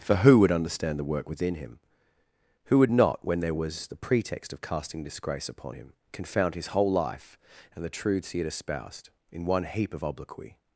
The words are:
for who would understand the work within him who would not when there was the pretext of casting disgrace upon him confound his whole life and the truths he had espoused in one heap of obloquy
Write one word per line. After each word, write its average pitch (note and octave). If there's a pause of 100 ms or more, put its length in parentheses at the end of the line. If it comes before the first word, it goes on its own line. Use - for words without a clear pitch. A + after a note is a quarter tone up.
for -
who A#2+
would F#2+
understand D#2+
the D2
work D2
within F2
him B1+ (840)
who C#3
would C3
not A2+
when E2+
there E2
was D#2+
the D2
pretext -
of C#2+
casting D#2+
disgrace C#2+
upon B1
him C2+ (180)
confound F2+
his E2+
whole G2
life E2 (360)
and E2+
the E2
truths G2
he F2+
had E2
espoused - (240)
in E2+
one F#2
heap G2
of D#2
obloquy - (160)